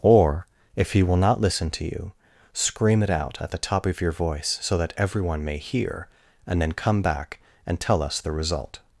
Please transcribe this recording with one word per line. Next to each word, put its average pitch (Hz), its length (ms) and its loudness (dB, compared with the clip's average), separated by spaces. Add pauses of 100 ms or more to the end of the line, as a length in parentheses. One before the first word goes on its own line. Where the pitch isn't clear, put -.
Or, 90 440 6 (300)
if - 180 0
he 98 100 6
will 90 140 4
not 95 240 2
listen 90 300 0
to - 140 -8
you, 85 260 -8 (420)
scream 110 480 2
it 101 80 0
out 78 320 -2
at 80 100 -8
the - 60 -6
top - 280 -2
of 90 160 0
your 85 100 0
voice 78 500 -4
so - 160 -2
that 82 200 -2
everyone 87 480 -2
may 76 120 -4
hear, 87 500 -6 (380)
and 90 160 0
then 80 120 0
come 107 280 0
back 73 380 -4 (260)
and 90 140 -2
tell 90 240 0
us 71 160 -6
the 80 120 -6
result. 78 480 -4 (220)